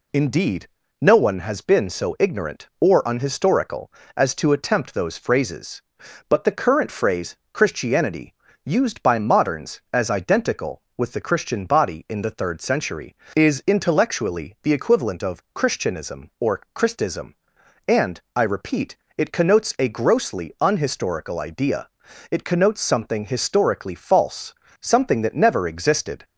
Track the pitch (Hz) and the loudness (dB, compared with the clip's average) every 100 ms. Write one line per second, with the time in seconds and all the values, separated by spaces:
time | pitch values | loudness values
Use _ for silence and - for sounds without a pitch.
0 | _ 143 143 170 180 87 - _ _ _ | _ 0 2 0 0 -2 -8 _ _ _
1 | 151 220 113 95 92 104 - 190 95 - | 6 6 6 0 -6 -8 0 0 0 -4
2 | 95 - 196 110 78 73 - _ 180 180 | -6 0 0 0 -6 -8 -20 _ 4 4
3 | 120 120 139 - 190 135 - - - - | 2 -2 -4 0 2 2 0 -8 -10 -20
4 | - - 139 - 151 143 - 208 - 104 | -12 0 0 2 0 0 0 -2 0 -4
5 | 85 - - 127 113 69 52 - _ _ | -4 -6 0 0 0 -8 -14 -18 _ _
6 | - - _ - - - - 285 - - | -20 -20 _ 0 0 0 2 2 0 -2
7 | 110 87 85 - _ - 214 - 123 139 | 0 0 -6 -14 _ 0 0 0 -2 0
8 | 127 78 - _ _ _ - 202 262 - | -2 -6 -14 _ _ _ -4 0 0 0
9 | 131 117 107 196 123 80 - - _ 123 | 0 0 2 2 2 -4 -10 -18 _ -2
10 | 117 101 90 214 226 110 78 64 _ - | 0 -2 2 0 0 -4 -8 -10 _ -6
11 | 120 - - 170 - 107 92 156 120 80 | -4 -4 -2 -4 -2 -6 2 2 2 -4
12 | - 107 107 - 92 85 - 139 - 80 | -8 -6 -6 -4 -6 -4 -4 -4 -4 -10
13 | 60 _ - 156 156 135 - 196 - 160 | -12 _ -4 2 2 2 0 0 2 2
14 | 233 - 104 87 78 _ 151 147 - 233 | 0 -2 -4 -6 -10 _ -2 -2 2 0
15 | 113 90 101 87 _ - 254 - 127 87 | 0 -4 -6 -8 _ -4 -4 -2 -4 -4
16 | 73 69 73 _ 113 95 _ - 226 - | -10 -14 -16 _ -2 -2 _ -2 -2 -2
17 | 101 85 62 _ _ _ _ _ - 233 | -6 -6 -12 _ _ _ _ _ 0 0
18 | 107 87 _ - 110 98 - 214 - - | 0 -6 _ -2 0 -2 -4 -6 -6 -10
19 | _ - 151 - 170 214 - - 131 107 | _ -4 -4 0 4 4 2 -2 -2 0
20 | 127 247 - 95 82 - 165 202 143 - | 2 2 0 -8 -10 -2 0 0 -2 -2
21 | 98 82 - 85 78 82 139 78 - _ | -4 -4 -4 -6 -6 -2 -2 -2 -6 _
22 | _ - - 165 - 175 202 214 - 123 | _ -20 -6 -6 -2 2 2 2 -2 -2
23 | 107 110 104 127 - 202 156 98 98 87 | 0 -6 -4 -4 0 2 2 0 -6 -12
24 | - 185 85 - - _ _ _ - 247 | 2 4 4 -6 -16 _ _ _ 2 2
25 | 262 117 110 139 220 123 87 82 143 151 | 4 0 0 2 2 2 -2 -2 0 0
26 | - 69 - | -4 -10 -12